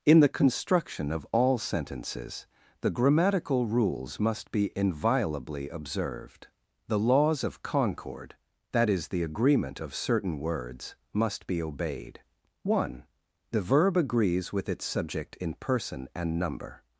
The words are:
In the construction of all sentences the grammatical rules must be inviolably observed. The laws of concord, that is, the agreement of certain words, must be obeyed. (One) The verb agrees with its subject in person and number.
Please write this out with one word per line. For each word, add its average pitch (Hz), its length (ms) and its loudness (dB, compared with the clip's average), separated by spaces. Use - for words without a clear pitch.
In 160 160 10
the 143 160 6
construction - 760 0
of 78 200 -2
all 127 260 2
sentences 62 880 -6
the 107 80 2
grammatical 143 760 2
rules 87 540 0
must 110 320 -2
be 101 240 0
inviolably 80 960 -2
observed. 73 760 -8
The 107 140 0
laws 143 420 4
of - 220 -4
concord, 76 720 -2
that 117 180 4
is, 92 200 2
the 87 160 0
agreement 82 560 2
of 76 160 -8
certain 101 420 -2
words, 67 560 -6
must 107 360 -2
be 87 120 -2
obeyed. 71 600 -6
(One) 90 440 -2
The 110 100 0
verb 156 340 4
agrees 113 560 2
with 98 160 -2
its 92 160 -4
subject 82 520 -4
in 85 180 -4
person 78 600 -4
and 82 240 -2
number. 80 440 -6